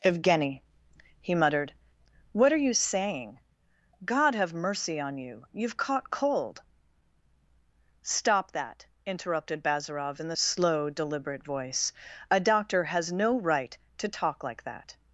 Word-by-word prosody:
"Evgeny," 165 -6 +3 0.6
he 180 - -1
muttered, 150 -3 +2 0.6
"what 260 +6 +6
are 315 - +4
you 270 -5 +2
saying? 195 - 0 0.7
God 280 +8 +4
have 190 -6 0
mercy 170 -1 -2
on 140 -1 -5
you! 125 -2 -13
You've 230 +2 -4
caught 270 -1 -1
cold..." 280 0 -1 1.4
"Stop - - +2
that," - - -7 0.2
interrupted 170 -5 -4
Bazarov 145 -1 -2
in 160 - -7
the 165 0 -5
slow, 165 -3 +2
deliberate 145 -2 -5
voice; 135 -3 -1 0.4
"a 195 - +6
doctor 210 -3 +3
has 175 +1 -1
no 220 +7 +2
right 150 - 0 0.2
to - - -2
talk - - -3
like - - -8
that. - - -13
165 Hz, 130 wpm, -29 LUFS, 145-205 Hz, 1.4 s, what